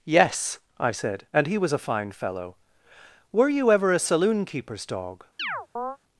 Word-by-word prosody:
"Yes," - - +4 0.2
I - - +1
said, 100 - -5
"and 150 -1 +5
he 200 +7 -1
was 180 -7 0
a 145 - -1
fine 105 -3 -3
fellow." 90 -2 -7 0.8
"Were 245 +7 +5
you 280 -5 +3
ever 200 -3 +6
a 175 - +4
saloon 195 +6 +2
keeper's 120 - -9
dog?" 90 0 -9
150 Hz, 155 wpm, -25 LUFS, -, 0.8 s, ever